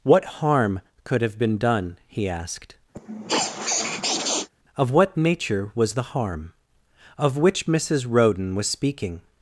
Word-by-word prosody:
"What 190 - +6
harm 125 -11 +1 0.2
could 125 -3 -1
have 110 -2 -2
been 110 -3 0
done?" 100 -7 0
he 105 -4 -4
asked. 85 -2 -8 2.0
Of 135 -3 +1
what 190 +4 +5
nature 160 - 0
was 110 -2 0
the 130 -1 -4
harm 85 - -5 0.6
of 145 -2 +1
which 190 +5 +3
Missus 160 -4 +1
Roden 110 -6 +3
was 105 +1 -1
speaking? 105 - -4
120 Hz, 125 wpm, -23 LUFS, 100-145 Hz, 2.0 s, What